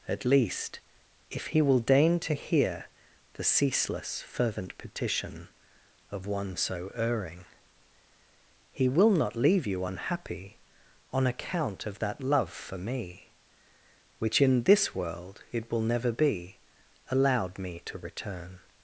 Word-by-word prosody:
At - - -4
least, 125 -7 +2 0.5
if - - -6
he 155 - +3
will 135 -4 +5
deign 145 +8 +5
to 160 - -1
hear 140 - 0 0.5
the - - -8
ceaseless, 140 -2 +2
fervent 110 -6 -3
petition - - -4 0.6
of 100 -1 -7
one 100 -2 -4
so 95 +2 -2
erring, 105 -7 -3 1.3
he 130 -1 +1
will 190 - +6
not 170 -10 +1
leave 160 - +3
you 95 -2 -2
unhappy 95 - -6 0.5
on 130 0 +2
account 130 - -3
of 105 -1 -6
that 105 +5 -4
love 140 +1 +2
for 95 - -9
me, 100 -2 -7 0.9
which 110 +3 +2
in 130 -3 +5
this 200 +1 +6
world 90 +1 -7
it 115 -1 -4
will 115 -1 +1
never 120 +1 +1
be 105 -9 0 0.5
allowed 130 -9 +2
me 90 -3 -7
to - - -7
return. 90 -1 -9
115 Hz, 130 wpm, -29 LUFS, 95-135 Hz, 1.3 s, will